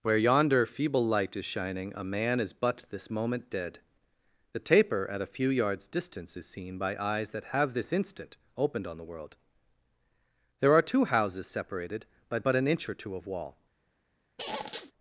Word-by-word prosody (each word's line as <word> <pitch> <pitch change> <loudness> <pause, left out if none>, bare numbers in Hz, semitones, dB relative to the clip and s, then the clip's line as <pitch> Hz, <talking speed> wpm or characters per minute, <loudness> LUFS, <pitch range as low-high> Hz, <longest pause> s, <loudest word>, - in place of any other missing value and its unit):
Where 110 -1 +4
yonder 130 +2 +6
feeble 135 -1 +1
light 105 -4 +1
is - - -5
shining, 95 +1 -4
a 100 - -7
man 110 +6 0
is 110 -5 -2
but 125 0 -1
this 100 +2 -10
moment 115 +2 -3
dead. - - -5 0.7
The - - -5
taper 95 - +5
at 100 0 -4
a 100 - -4
few 130 0 0
yards' 100 -7 0
distance 95 - -6
is 90 - -10
seen 95 -1 -9
by 95 +1 -2
eyes 105 +1 -2
that 110 +4 -6
have 140 -3 +2
this 120 +3 -3
instant 195 +1 -3 0.2
opened 130 -8 -1
on 85 - -9
the 85 - -13
world. 80 -2 -13 1.3
There 140 +2 +8
are 165 - +10
two 260 +7 +4
houses 105 - +1
separated 100 +5 -6 0.2
by 115 - -1
but 130 +1 +2
an 130 +1 +3
inch 160 +3 +1
or - - -4
two 105 -4 -9
of 95 - -9
wall. 95 -3 -8
110 Hz, 180 wpm, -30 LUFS, 95-130 Hz, 1.3 s, are